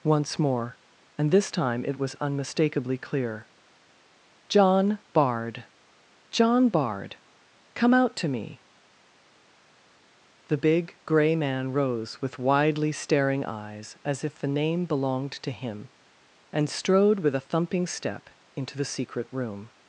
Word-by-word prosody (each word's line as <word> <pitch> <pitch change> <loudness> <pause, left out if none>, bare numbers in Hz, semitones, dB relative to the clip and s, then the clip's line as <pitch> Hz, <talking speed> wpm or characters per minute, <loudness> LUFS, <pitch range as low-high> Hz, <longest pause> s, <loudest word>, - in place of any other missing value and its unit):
Once 155 -2 +1
more, 125 -5 -1 0.4
and 150 0 +1
this 195 +4 +4
time 125 -7 -1
it 140 -1 -3
was 135 0 -4
unmistakably 140 -1 -1
clear: 120 -5 -5 1.0
"John 195 +1 +5
Bard, 115 -7 +1 0.7
John 240 +2 +5
Bard, 120 - -2 0.6
come 240 +1 +4
out 255 -1 +5
to 165 - -1
me!" 120 -6 -7 1.8
The 150 - +2
big, 160 +4 +1
grey 155 0 +4
man 130 -4 -2
rose 125 -6 -2
with 130 -3 -5
widely 150 +4 +3
staring 140 -2 +1
eyes 105 0 -10
as 145 0 -4
if 155 +1 -5
the 140 - -4
name 155 +5 0
belonged 135 -3 -2
to 145 - -6
him, 110 -5 -10 0.6
and 150 -1 0
strode 195 +2 +4
with 150 -5 +1
a 135 0 -4
thumping 175 +3 -1
step - - -6 0.3
into 135 0 -7
the 145 - -2
secret 125 -3 -5
room. 115 -5 -7
140 Hz, 130 wpm, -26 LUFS, 130-160 Hz, 1.8 s, John